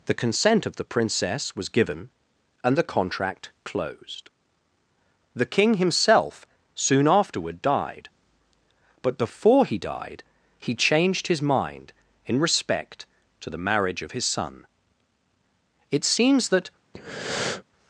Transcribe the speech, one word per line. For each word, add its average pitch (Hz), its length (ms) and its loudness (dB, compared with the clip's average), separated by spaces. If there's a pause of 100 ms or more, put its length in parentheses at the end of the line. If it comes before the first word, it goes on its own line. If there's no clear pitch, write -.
The - 80 -2
consent 190 520 2
of 92 120 -6
the - 60 -6
princess 110 720 -2
was 95 140 -8
given, 87 400 0 (540)
and 127 120 2
the 160 140 0
contract 95 600 -4 (120)
closed. - 680 -8 (1040)
The 120 100 0
king 220 300 4
himself 170 720 2 (260)
soon 139 340 2
afterward 92 540 0
died, 123 480 -4 (920)
but 127 160 -2
before 220 480 4
he 113 120 -4
died - 460 -8 (360)
he 127 160 -4
changed 180 520 2
his 160 140 0
mind 85 520 -2 (320)
in 117 140 0
respect - 680 -2 (360)
to - 80 -10
the 78 80 -8
marriage 95 440 -2
of 76 100 -10
his 123 140 -6
son. 65 420 -6 (1200)
It 147 140 0
seems 262 440 2
that 180 220 0 (1200)